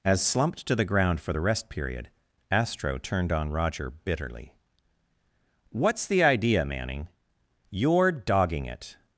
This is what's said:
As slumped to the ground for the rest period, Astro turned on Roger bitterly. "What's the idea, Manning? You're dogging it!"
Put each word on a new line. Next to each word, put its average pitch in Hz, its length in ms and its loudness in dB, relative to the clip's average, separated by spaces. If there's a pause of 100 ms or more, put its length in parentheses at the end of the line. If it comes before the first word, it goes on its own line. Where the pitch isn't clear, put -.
As 95 220 2
slumped 143 400 -2
to 127 100 0
the 110 100 0
ground 90 360 2
for - 120 -6
the 78 100 0
rest 107 280 -2
period, 64 400 -8 (400)
Astro 95 480 0
turned 90 360 -2
on 78 180 -2
Roger 78 400 -2
bitterly. 67 640 -8 (1160)
"What's 214 360 0
the 185 160 4
idea, 113 420 4
Manning? 67 440 -6 (600)
You're 165 420 2
dogging 95 540 0
it!" - 320 -14 (200)